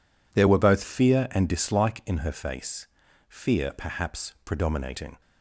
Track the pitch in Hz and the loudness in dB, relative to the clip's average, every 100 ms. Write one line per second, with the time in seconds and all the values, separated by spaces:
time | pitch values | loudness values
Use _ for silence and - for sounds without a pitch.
0 | _ _ _ 104 98 98 104 98 - - | _ _ _ 4 6 6 6 4 0 2
1 | 127 131 131 - 85 87 - 101 110 - | 4 4 0 0 0 -2 0 0 0 -2
2 | - 87 78 - 71 64 - - - _ | -6 -4 -4 -6 -8 -8 -12 -14 -18 _
3 | _ _ _ - - 104 69 - 82 - | _ _ _ -8 0 0 0 -6 -10 -6
4 | 85 - - _ - 76 82 76 65 64 | -8 -8 -14 _ -8 -2 -2 -2 -6 -10
5 | 64 62 _ _ | -12 -16 _ _